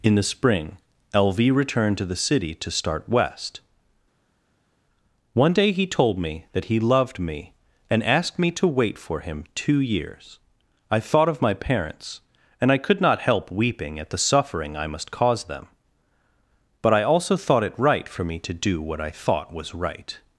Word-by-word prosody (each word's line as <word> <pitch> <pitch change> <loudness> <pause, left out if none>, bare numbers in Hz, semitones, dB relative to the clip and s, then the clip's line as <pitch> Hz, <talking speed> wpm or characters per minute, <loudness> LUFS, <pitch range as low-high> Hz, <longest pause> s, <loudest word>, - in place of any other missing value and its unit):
In 110 -2 +5
the 100 - +3
spring 100 - 0 0.3
L 100 -1 +4
V 115 +7 +3
returned 120 -7 +1
to 100 - -3
the 90 0 -5
city 85 - 0
to - - -8
start - - -3
West. - - -1 1.7
One 140 +9 +5
day 205 +1 +4
he 195 +1 +1
told 115 - +1
me 80 -2 -6
that 95 - -3
he 115 -1 0
loved 130 0 +2
me 80 -4 -7 0.4
and 110 0 +3
asked 150 - +1
me 175 -1 +3
to 175 -4 0
wait 115 -6 +1
for - - -7
him 75 -2 -10
two 145 -2 +1
years. 110 -9 -5 0.5
I 110 +1 +2
thought 155 +8 +4
of 160 -1 -2
my 100 - +3
parents 95 - -5 0.4
and 130 +2 +5
I 135 - +5
could 200 +7 +1
not 170 - +4
help - - 0
weeping 95 -8 -2
at 75 - -11
the 90 - 0
suffering 140 - +1
I 75 +1 -4
must 75 +2 -9
cause 120 -2 +1
them. - - -11 1.1
But 115 -1 +4
I 105 0 +4
also 175 +5 +3
thought - - +2
it - - 0
right - - +2
for 95 - -7
me 80 -1 -6
to 90 - -7
do 85 -1 -2
what 80 0 -6
I 75 - -5
thought - - -3
was - - -10
right. - - -7
110 Hz, 185 wpm, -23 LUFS, 90-140 Hz, 1.7 s, In